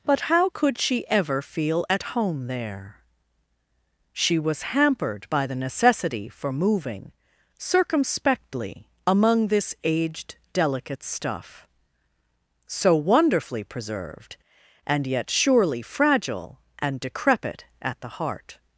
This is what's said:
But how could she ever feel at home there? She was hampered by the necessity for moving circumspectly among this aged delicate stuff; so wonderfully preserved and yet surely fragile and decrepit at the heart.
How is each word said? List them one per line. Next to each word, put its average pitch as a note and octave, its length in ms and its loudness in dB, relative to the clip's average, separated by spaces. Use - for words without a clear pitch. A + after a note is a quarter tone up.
But C#4 180 2
how F4 280 2
could C#4 300 0
she - 280 -2
ever D3 340 0
feel D#3+ 480 -2
at F#3+ 140 0
home E3 340 -2
there? G#2+ 500 -6
She - 260 0
was D#3 240 -2
hampered A#3+ 680 0
by C#3 160 2
the C3 80 -6
necessity C3 720 2
for - 240 -6
moving C#3 640 -2
circumspectly - 1300 -2
among A3 420 4
this G3+ 260 0
aged D#3+ 520 -2
delicate C#3 520 -2
stuff; - 640 -8
so - 300 2
wonderfully E3+ 680 2
preserved G#2+ 720 -8
and C#3+ 200 0
yet B2+ 240 -2
surely F#3+ 520 2
fragile G3 800 0
and C3+ 220 -2
decrepit - 680 -2
at B2+ 200 -6
the B2 80 -10
heart. C3+ 380 -6